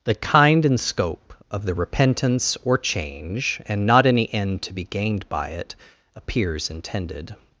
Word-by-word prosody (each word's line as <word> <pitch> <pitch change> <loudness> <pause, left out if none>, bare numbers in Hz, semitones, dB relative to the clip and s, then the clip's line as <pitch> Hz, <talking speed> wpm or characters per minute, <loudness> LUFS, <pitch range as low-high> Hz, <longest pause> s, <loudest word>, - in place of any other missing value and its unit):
The 110 - 0
kind 150 +7 +5
and 130 -5 +3
scope - - -4 0.2
of 105 0 -6
the 90 - -2
repentance 125 +7 +1
or - - +2
change, 80 - -4
and 105 -1 -2
not 125 +4 +7
any 120 -3 +3
end 100 -3 -3
to - - -7
be 90 -2 -8
gained 105 +1 -4
by - - -4
it, - - -10 0.4
appears 80 -2 -3
intended. 85 +3 -9
105 Hz, 160 wpm, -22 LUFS, 90-125 Hz, 0.4 s, not